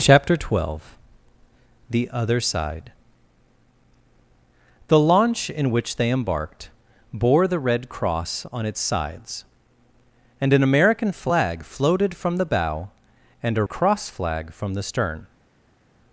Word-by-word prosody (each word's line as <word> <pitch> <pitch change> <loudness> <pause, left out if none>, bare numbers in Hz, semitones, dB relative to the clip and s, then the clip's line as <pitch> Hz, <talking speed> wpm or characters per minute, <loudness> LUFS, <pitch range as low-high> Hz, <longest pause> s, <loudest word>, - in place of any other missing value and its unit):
CHAPTER 140 +5 +8
twelve 80 - -3 1.1
THE 120 0 -1
OTHER 120 0 0
SIDE 80 -9 -3 2.0
The 155 - +7
launch 190 +10 +4
in 145 -3 -1
which 120 0 -2
they 120 -1 +1
embarked 95 -12 -4 0.4
bore 125 - +4
the 180 -2 -1
Red 125 -2 -1
Cross 85 -6 -4
on 120 -3 -5
its 110 -2 -4
sides, - - -4 1.0
and 135 0 +3
an 140 -1 +6
American 200 - +4
flag 140 - -1
floated 175 - 0
from 175 0 -2
the 185 -1 0
bow 80 - -2 0.5
and 115 -1 0
a - - +3
Cross 205 - 0
flag 80 -2 -6
from 95 +4 -7
the 100 - -4
stern. 95 -5 -4
120 Hz, 125 wpm, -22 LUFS, -, 2.0 s, CHAPTER